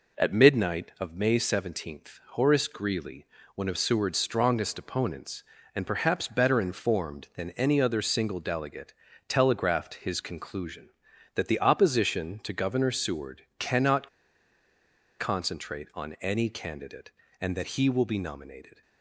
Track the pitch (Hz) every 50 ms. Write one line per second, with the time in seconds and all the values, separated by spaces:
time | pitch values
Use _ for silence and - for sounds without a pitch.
0 | _ _ _ - - 82 90 107 127 143 143 120 101 87 85 85 - - - _
1 | 95 85 80 90 104 110 117 117 - - 110 101 90 90 82 - - 85 76 73
2 | _ - - - _ - - - 127 143 151 139 - - - - 101 101 98 85
3 | 71 71 67 69 - _ - - - - _ - 98 95 90 - - - 120 110
4 | 104 92 82 - - - - 117 120 123 123 113 104 - - - - - - 127
5 | 127 98 76 67 - - - - _ _ - - - - _ 101 92 - 104 -
6 | - 160 180 - - - 110 123 123 131 135 120 98 92 92 - - 120 110 98
7 | 85 76 71 73 - _ _ - 85 87 - - 127 143 147 143 131 120 117 110
8 | 101 - - 123 110 104 98 90 80 - 85 80 78 73 - 71 71 - _ _
9 | _ _ - - _ _ - 135 131 135 120 98 - 90 85 78 - - - -
10 | - - 87 - - - 90 80 - - - 98 90 82 - - - - _ _
11 | _ _ - - - _ _ - - - 110 - 104 120 151 - 208 160 127 120
12 | 101 - - 95 80 82 95 107 - - 95 90 95 95 107 131 131 131 120 -
13 | - - 87 76 69 67 65 - _ _ _ _ - - 127 123 131 139 135 135
14 | - - _ _ _ _ _ _ _ _ _ _ _ _ _ _ _ _ _ _
15 | _ _ _ _ - - 101 92 85 - 87 78 - - 76 73 76 - _ 90
16 | 76 76 80 _ - 95 101 113 117 110 110 - - 87 78 71 69 69 - -
17 | - - _ _ _ _ _ _ 95 92 90 90 87 - - - 135 135 127 127
18 | 120 101 110 101 92 80 71 69 69 67 67 65 65 - - _ _ _ _ _